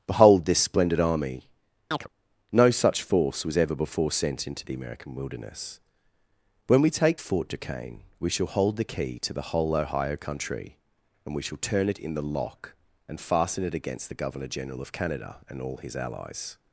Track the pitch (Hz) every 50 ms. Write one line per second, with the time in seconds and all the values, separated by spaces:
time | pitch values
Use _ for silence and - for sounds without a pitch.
0 | _ - - - 110 107 101 92 76 90 87 - - - - 98 90 87 85 80
1 | 85 82 82 78 71 65 65 64 - _ _ _ _ _ _ _ _ _ 156 -
2 | - - _ _ _ _ _ _ _ _ - 113 123 123 120 - - 101 90 -
3 | - - 101 90 78 69 69 - - 80 73 85 82 76 78 67 78 71 - -
4 | 80 76 - - - 73 67 65 - 69 69 - - - 67 64 65 60 57 -
5 | - - 64 65 67 65 62 60 53 53 53 - - - - - _ _ _ _
6 | _ _ _ _ _ _ _ _ _ _ _ _ _ - 123 135 151 156 151 -
7 | 160 160 165 - - - 98 87 78 - 71 - - - 67 62 60 62 57 50
8 | - - _ _ - 87 - - 95 82 - 101 95 104 107 107 110 - - -
9 | 73 64 62 - - - 71 76 73 - - 82 80 80 78 78 76 73 76 69
10 | 69 71 73 71 - - 73 71 - - 65 53 50 50 - _ _ _ _ _
11 | _ _ _ _ _ 73 73 73 69 - 78 71 - - 104 98 98 101 98 -
12 | - 80 78 76 73 73 73 69 62 60 - _ - - - _ _ _ _ _
13 | _ - - - - - 90 82 85 90 - - 92 87 82 80 - 69 64 58
14 | - - - - 73 67 65 69 69 64 - 71 65 67 65 64 69 - - -
15 | 95 82 76 64 52 50 - - - - - 65 65 65 65 - - 64 - 65
16 | 62 62 57 50 50 50 50 - - - - _ _ _